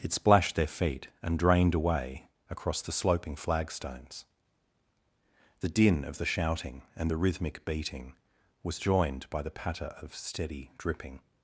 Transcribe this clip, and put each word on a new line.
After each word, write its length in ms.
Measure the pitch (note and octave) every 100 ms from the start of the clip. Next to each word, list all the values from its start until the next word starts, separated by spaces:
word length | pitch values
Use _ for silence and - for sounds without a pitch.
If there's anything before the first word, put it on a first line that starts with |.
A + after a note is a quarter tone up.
It 100 | F#2
splashed 440 | - G#2 G2+ -
their 120 | - D#2
feet 420 | - E2+ C2 - _
and 160 | - E2
drained 380 | F2 F2+ F2+
away 520 | E2 E2 D#2 B1+ C2+ - _ _
across 320 | E2 - D#2+
the 100 | -
sloping 440 | - G2 F2 -
flagstones. 880 | D2 - E2 E2 - C#2 B1+ C#2 - - _ _ _ _ _ _ _ _ _ _ _ _ _
The 100 | F2
din 340 | G#2+ A2 D#2+
of 140 | C#2 D2+
the 80 |
shouting 560 | E2 - D#2+ E2 D#2 C2+ -
and 160 | - D#2+
the 80 | D#2+
rhythmic 480 | F#2 E2+ D#2 - -
beating 500 | D#2+ - C2+ B1+ - _ _ _ _
was 160 | F2 -
joined 500 | G2+ F#2+ D#2 C2+ -
by 120 | D2+
the 80 | D2
patter 440 | - - E2 D#2 -
of 140 | D2+ -
steady 560 | - - D#2 C#2+ C2 -
dripping. 420 | E2 D#2 C#2 C2+ _ _